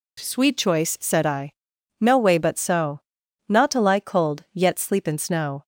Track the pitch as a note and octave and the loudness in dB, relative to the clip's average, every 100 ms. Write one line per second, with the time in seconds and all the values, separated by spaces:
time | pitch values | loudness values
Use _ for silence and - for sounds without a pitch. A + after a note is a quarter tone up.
0 | _ - - - C#4 C#4 G3+ D#3+ E3 - | _ -14 -8 0 0 2 0 0 0 -4
1 | - E3+ D3+ C#3 C#3+ _ _ _ _ _ | -2 0 0 -4 -10 _ _ _ _ _
2 | A3 C4 G#3 E3+ D#3+ - - F3 D#3 D3 | 2 4 4 2 0 -2 -2 -2 -2 -6
3 | _ _ _ _ - G#3+ C#4+ C4 G3+ G3 | _ _ _ _ 0 2 2 2 2 0
4 | - F#3+ D#3 D3 _ F3 F3+ - - G3 | 0 0 0 -4 _ 0 0 0 -4 -2
5 | E3 D3+ - E3+ D3 C#3+ | -2 -6 -4 -2 -4 -6